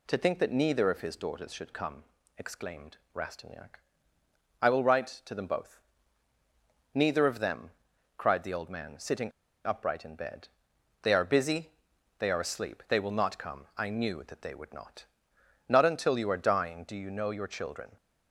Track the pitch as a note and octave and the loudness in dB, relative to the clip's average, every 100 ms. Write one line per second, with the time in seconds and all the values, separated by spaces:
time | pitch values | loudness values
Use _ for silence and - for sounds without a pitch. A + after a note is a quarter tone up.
0 | - C#3+ F3+ F3+ E3+ B2+ D#3 B2+ G2 F2+ | 0 2 2 2 0 2 2 4 2 2
1 | E2+ - E2+ D2 D#2 - E2 - E2 C#2 | -6 -6 -8 -8 -12 -10 -12 -8 -8 -8
2 | - _ _ - - - F#2 D#2 D2 - | -20 _ _ -16 -14 -10 -10 -10 -16 -20
3 | _ E2+ E2 - E2 E2 G2+ - _ _ | _ -8 -8 -10 -16 -16 -18 -20 _ _
4 | _ _ _ _ _ _ B2 C3 B2+ B2+ | _ _ _ _ _ _ 4 6 4 4
5 | B2 - - G2+ G2 D#2 - - _ _ | 2 -14 -10 -8 -2 -4 -4 -20 _ _
6 | _ _ _ _ _ _ _ _ _ C3+ | _ _ _ _ _ _ _ _ _ 2
7 | D3+ D3 C#3+ A#2 G#2 C2 D#2 _ _ _ | 4 6 2 2 -2 -2 -10 _ _ _
8 | _ - A#2 F#2 F#2+ F2 E2+ F2 D2+ C#2+ | _ 0 2 2 0 -6 -6 -10 -10 -12
9 | - A#2 A2 _ _ _ G#2 G#2 F2 D#2+ | -4 -2 -4 _ _ _ -6 -2 -2 -4
10 | D#2+ D#2 E2 - - _ _ _ _ _ | -10 -10 -10 -10 -20 _ _ _ _ _
11 | G#2+ G2 F2+ C3+ C#3 D#3 D#3+ _ _ _ | 4 4 6 4 4 -4 -6 _ _ _
12 | _ _ G#2 F2 F2 - F2 - - A2 | _ _ 0 0 -2 -4 -8 -8 0 0
13 | G2+ G#2 F#2+ - E2+ C#2+ C#2 - G#2 A2 | 2 0 0 -2 -10 -12 -14 -6 -4 -2
14 | A2+ E2 C2 - E2 C#2 D2+ C#2+ - - | -2 -4 -10 -12 -12 -12 -14 -14 -16 -20
15 | - _ _ _ _ _ - B2+ D#3+ D#3 | -20 _ _ _ _ _ 6 6 6 2
16 | D#3+ B2 G#2 F#2 A2 G2 E2+ E2+ E2+ G2+ | 2 2 2 2 4 4 2 -6 -10 -10
17 | G2 G2 G#2+ G#2 G2 - C#2+ - A1 - | -8 -4 -4 -4 -8 -6 -8 -8 -14 -18
18 | _ _ _ | _ _ _